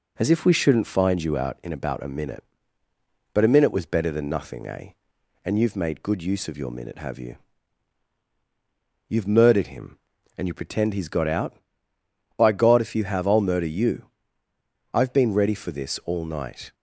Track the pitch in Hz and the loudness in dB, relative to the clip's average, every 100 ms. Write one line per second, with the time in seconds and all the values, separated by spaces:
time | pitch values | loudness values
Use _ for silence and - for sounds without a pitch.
0 | _ _ 117 165 185 165 - 120 - - | _ _ 2 4 4 4 4 2 2 2
1 | 95 92 80 71 65 - 85 78 78 65 | 2 2 0 -2 -4 -6 -10 -6 -6 -6
2 | 69 69 73 55 _ _ _ _ _ _ | -8 -8 -8 -10 _ _ _ _ _ _
3 | _ _ _ 104 110 143 143 - 85 85 | _ _ _ 2 4 6 4 0 -2 -2
4 | 82 76 73 78 - 62 52 50 67 _ | -2 -4 -4 -6 -6 -12 -12 -12 -14 _
5 | _ _ _ _ 90 104 117 101 82 76 | _ _ _ _ -4 0 0 0 -4 -4
6 | - 101 82 98 - 73 65 60 57 - | -4 -4 -2 -4 -6 -8 -8 -8 -12 -10
7 | 73 60 62 58 _ _ _ _ _ _ | -12 -10 -12 -14 _ _ _ _ _ _
8 | _ _ _ _ _ _ _ _ _ _ | _ _ _ _ _ _ _ _ _ _
9 | _ 110 95 107 120 104 85 65 50 - | _ -4 2 6 6 6 0 -10 -16 -20
10 | _ _ _ - 90 82 82 - 107 101 | _ _ _ -8 -6 -6 -6 -2 0 -2
11 | 80 87 78 82 131 _ _ _ _ _ | -4 -2 0 -2 -4 _ _ _ _ _
12 | _ _ _ - 113 101 117 120 110 113 | _ _ _ 2 2 6 6 6 2 -4
13 | 98 98 90 110 98 90 82 82 117 78 | -2 -2 2 2 2 0 -2 0 -2 -2
14 | - _ _ _ _ _ _ _ _ 110 | -10 _ _ _ _ _ _ _ _ -2
15 | 127 139 120 101 101 104 - 69 69 - | 0 2 2 2 0 -2 -6 -8 -8 -8
16 | - 87 80 78 64 50 - _ | -6 -6 -4 -6 -8 -12 -20 _